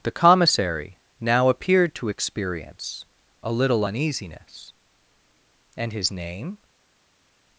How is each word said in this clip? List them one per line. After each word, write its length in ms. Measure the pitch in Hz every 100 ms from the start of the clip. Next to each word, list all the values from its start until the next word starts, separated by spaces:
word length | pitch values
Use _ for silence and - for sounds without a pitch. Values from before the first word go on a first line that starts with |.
The 80 | 117
commissary 840 | - 170 185 170 - 92 80 73 - _ _
now 300 | 117 123 131
appeared 440 | 127 - 185 175
to 140 | - 110
experience 960 | - - - 92 85 78 82 - - - _ _ _
a 80 | 113
little 320 | 117 131 113
uneasiness. 880 | 104 110 156 - 87 82 - - - _ _ _ _ _ _ _ _ _ _ -
"And 160 | 113
his 200 | 107 95
name?" 480 | 92 85 90 147 208 _ _ _ _ _ _ _ _ _